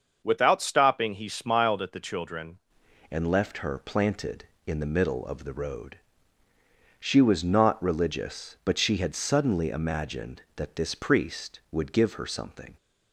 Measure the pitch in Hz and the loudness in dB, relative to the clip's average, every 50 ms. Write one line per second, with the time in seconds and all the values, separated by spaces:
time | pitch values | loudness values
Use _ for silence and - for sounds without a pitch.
0 | _ _ _ _ _ 104 113 - 123 143 190 - - - - 151 139 135 127 - | _ _ _ _ _ 0 2 4 6 4 4 4 0 0 4 6 6 6 4 2
1 | 117 107 98 98 110 98 - - - 120 113 117 117 113 107 92 95 90 - 92 | -4 -4 -4 -8 -10 -10 -10 -10 -2 2 2 4 4 4 2 0 -4 -8 -8 -12
2 | - - 107 87 85 80 85 82 80 80 85 - _ _ _ _ _ _ _ _ | -10 -6 -6 -6 -6 -6 -8 -10 -10 -12 -16 -20 _ _ _ _ _ _ _ _
3 | - _ 76 82 82 82 90 98 104 - - - - 76 69 67 _ - - 104 | -14 _ -4 -2 0 2 2 2 0 0 -6 -8 -6 -6 -6 -6 _ -4 -2 0
4 | 101 104 98 - - - - - - _ _ _ _ - 82 76 76 76 76 90 | 0 0 0 -2 -8 -10 -10 -10 -16 _ _ _ _ -6 -4 -4 -4 -2 0 0
5 | 92 73 64 64 - - 73 64 65 69 65 65 71 71 67 58 - - - - | 0 0 0 -4 -6 -8 -10 -10 -10 -12 -8 -8 -8 -8 -8 -10 -12 -16 -20 -20
6 | _ _ _ _ _ _ _ _ _ _ _ _ _ _ _ _ _ _ _ _ | _ _ _ _ _ _ _ _ _ _ _ _ _ _ _ _ _ _ _ _
7 | - - - 139 131 113 98 82 87 87 90 110 110 110 - - 92 90 82 78 | -6 4 6 6 8 8 6 4 2 2 6 6 6 6 4 2 -2 -2 0 2
8 | 85 80 76 62 50 - - - - - - _ _ - - - - - 110 92 | 0 -2 -2 -4 -8 -8 -10 -14 -16 -18 -20 _ _ -2 0 0 0 0 0 0
9 | 92 82 - - - - 139 143 143 131 101 82 82 80 55 78 80 80 80 78 | 0 -4 -4 -6 -2 0 0 2 2 2 0 0 0 -2 -2 -2 -2 -2 -2 -4
10 | 78 65 65 62 57 62 64 - - _ _ - 78 - _ 80 80 - - - | -4 -6 -8 -10 -10 -12 -14 -18 -20 _ _ -8 -8 -8 _ -6 -6 -6 -6 -10
11 | - - 147 104 67 82 - - - - - - _ _ - 78 78 - - 110 | 0 2 2 2 2 -4 -12 -14 -14 -16 -20 -20 _ _ -6 -6 -6 0 2 2
12 | 113 107 - - - - - - - - _ - - - - _ _ _ _ _ | 2 2 0 -10 -10 -10 -8 -10 -10 -12 _ -18 -18 -18 -20 _ _ _ _ _
13 | _ _ | _ _